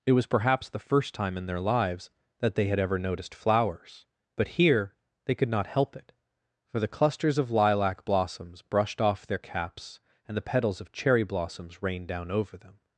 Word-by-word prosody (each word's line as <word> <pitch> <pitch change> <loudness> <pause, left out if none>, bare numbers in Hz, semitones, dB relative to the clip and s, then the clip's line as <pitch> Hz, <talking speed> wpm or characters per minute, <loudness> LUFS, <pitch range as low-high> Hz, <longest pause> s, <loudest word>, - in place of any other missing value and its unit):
It 130 - +6
was 125 -2 +5
perhaps 130 +2 +2
the - - -7
first 140 0 +1
time 95 -3 -3
in 90 - -7
their 90 -1 -4
lives 95 -3 0 0.3
that - - 0
they 105 -2 +2
had 100 0 +1
ever 95 0 +1
noticed 95 0 -5
flowers, 110 -5 0 0.3
but - - 0
here 115 - +4 0.3
they 130 - +1
could 135 -1 +1
not 105 -3 0
help 140 0 0
it, - - -20 0.5
for 115 - -3
the 110 - 0
clusters 150 +2 +2
of 135 -5 +1
lilac 105 -3 +3
blossoms 90 -2 -2
brushed 105 +2 0
off 105 -2 +1
their - - -2
caps - - -8 0.3
and 105 - -8
the - - 0
petals 110 -7 0
of 85 - -14
cherry 125 -5 +4
blossoms 85 -1 -6
rained 90 -2 -4
down 90 -1 -6
over 100 -2 -2
them. 95 +2 -25
100 Hz, 195 wpm, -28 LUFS, 95-115 Hz, 0.5 s, It